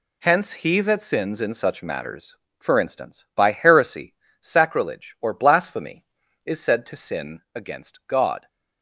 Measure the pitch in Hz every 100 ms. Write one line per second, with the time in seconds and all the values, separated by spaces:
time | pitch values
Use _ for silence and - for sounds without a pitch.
0 | _ _ 170 180 202 - 165 185 202 208
1 | - 117 98 104 107 113 95 - 80 67
2 | 60 69 - _ _ _ - 127 85 -
3 | 62 - _ - 104 104 165 160 123 -
4 | - _ _ _ - 170 160 147 90 60
5 | - _ 113 101 139 165 - - 76 -
6 | _ _ _ _ - - - 117 - 143
7 | - 90 73 80 _ 117 95 69 - -
8 | _ 135 110 52 _ _ _ _